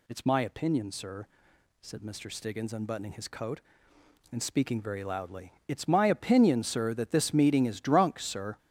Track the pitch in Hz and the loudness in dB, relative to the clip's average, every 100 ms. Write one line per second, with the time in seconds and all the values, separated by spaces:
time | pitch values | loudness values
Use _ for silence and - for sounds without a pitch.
0 | _ 120 131 131 110 - 160 147 104 - | _ -4 0 0 0 -4 -2 -2 -4 -10
1 | 98 98 104 _ _ _ _ _ - - | -12 -12 -14 _ _ _ _ _ -18 -14
2 | 107 101 104 - 110 107 110 110 107 110 | -12 -12 -12 -10 -8 -6 -6 -6 -6 -6
3 | 101 95 - - 113 151 _ _ _ _ | -8 -10 -14 -8 -8 -8 _ _ _ _
4 | _ _ _ 117 - - 131 117 104 101 | _ _ _ -8 -2 -2 0 -2 -4 -8
5 | 98 95 90 95 90 _ - 139 - 180 | -6 -6 -6 -12 -16 _ -10 -6 2 4
6 | 214 180 - 247 214 123 110 123 113 113 | 4 2 4 6 8 6 0 -2 -2 -2
7 | 113 160 - 151 147 143 123 101 - 160 | 0 0 2 4 6 6 2 0 4 4
8 | 185 - - 101 101 104 _ | 4 0 -8 -8 -10 -12 _